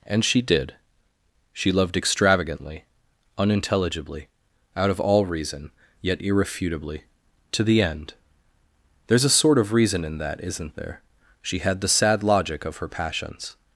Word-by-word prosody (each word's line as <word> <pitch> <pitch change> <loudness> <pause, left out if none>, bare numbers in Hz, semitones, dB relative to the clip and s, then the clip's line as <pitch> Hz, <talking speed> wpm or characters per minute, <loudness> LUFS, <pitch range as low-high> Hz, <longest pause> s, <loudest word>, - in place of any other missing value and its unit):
And 110 +2 0
she 125 - +4
did. 125 - 0 0.8
She 95 - 0
loved 95 -1 0
extravagantly, 80 -7 +1 0.5
unintelligibly, 95 -5 -2 0.5
out 100 +2 +1
of 95 - -2
all 100 0 +3
reason; 75 -3 -7 0.3
yet 90 0 -3
irrefutably. 90 -6 -3 0.5
To - - 0
the 110 0 +4
end. 80 -6 -4 0.9
There's 120 +5 +4
a - - +3
sort 150 +2 +7
of 110 -2 +1
reason 105 -7 +2
in 80 0 -9
that, 75 -1 -7
isn't - - -9
there? - - -12 0.4
She 90 - -5
had 95 +1 -2
the 95 - -3
sad 105 +2 +4
logic 95 -8 0
of - - -8
her - - -8
passions. - - -7
95 Hz, 145 wpm, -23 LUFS, 80-105 Hz, 0.9 s, sort